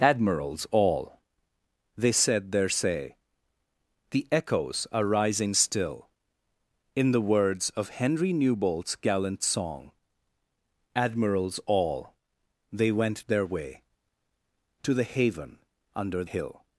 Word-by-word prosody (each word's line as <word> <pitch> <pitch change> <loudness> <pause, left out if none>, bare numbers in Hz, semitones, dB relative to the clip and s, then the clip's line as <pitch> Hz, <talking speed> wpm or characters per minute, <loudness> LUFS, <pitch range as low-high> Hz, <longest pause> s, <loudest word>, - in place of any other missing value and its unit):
"Admirals 110 - +3
all, - - +2 0.8
they 120 +2 +3
said 100 -3 +4
their 100 -1 +2
say, - - -1 0.9
the 135 +1 -1
echoes 155 +1 0
are 110 -2 +1
rising 105 0 +1
still" 100 - +2 0.9
in 130 -1 +3
the 120 -2 +3
words 100 -3 +2
of 105 -3 -4
Henry 160 +8 0
Newbolt's 120 - 0
gallant 95 -2 -2
song. - - -1 1.0
"Admirals 105 -7 0
all, - - 0 0.6
they 110 +1 +2
went 110 0 -1
their 105 -4 +2
way 90 -8 -8 1.0
to 140 - +1
the 125 - +2
haven 120 -2 -2 0.4
under 90 -3 -4
hill." 85 - -8
105 Hz, 105 wpm, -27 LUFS, 95-125 Hz, 1.0 s, said